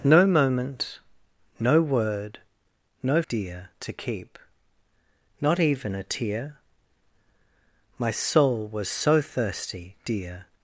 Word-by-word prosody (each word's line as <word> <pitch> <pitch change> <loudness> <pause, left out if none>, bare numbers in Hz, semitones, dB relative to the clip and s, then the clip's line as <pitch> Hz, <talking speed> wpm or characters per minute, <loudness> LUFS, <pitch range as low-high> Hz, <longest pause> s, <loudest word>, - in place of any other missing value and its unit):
No 160 +6 +9
moment, 135 -7 +1 0.6
no 130 +8 +5
word, 110 -7 -2 0.6
no 140 +6 +3
dear 90 -4 -6
To - - -7
keep; - - -8 1.0
not 160 +5 +2
even 135 -10 +1
a 95 - -5
tear? 115 +8 -4 1.4
My 115 -2 -1
soul 125 -3 +3
was 105 -2 -4
so 155 +7 +5
thirsty, 100 - -4
dear! 90 -5 -6
120 Hz, 100 wpm, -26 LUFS, 105-145 Hz, 1.4 s, No